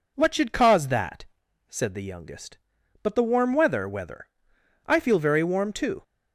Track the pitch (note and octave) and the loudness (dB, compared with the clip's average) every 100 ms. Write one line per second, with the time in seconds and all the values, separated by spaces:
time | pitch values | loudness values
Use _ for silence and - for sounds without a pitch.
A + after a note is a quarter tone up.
0 | _ - D#4 - D4 - A#3 G3 C#3 B2 | _ 0 0 2 -2 4 6 6 2 -2
1 | F2+ - - _ _ _ _ - A2 G2 | -2 -10 -20 _ _ _ _ -6 -4 -4
2 | G2 F2+ D2+ C#2+ - - _ _ _ _ | -10 -12 -14 -16 -18 -20 _ _ _ _
3 | G#3+ A#3+ A3+ B3 B3+ C4+ D#4+ A#2+ G2 G2+ | -2 0 0 0 2 2 2 0 -4 -8
4 | F2 B1 - _ _ _ _ _ - E4 | -10 -14 -18 _ _ _ _ _ -2 0
5 | B3+ G3 D3 D3+ E3 F#3 G3+ - C4+ - | 2 2 2 2 2 -2 -2 -4 -6 -6
6 | _ _ _ | _ _ _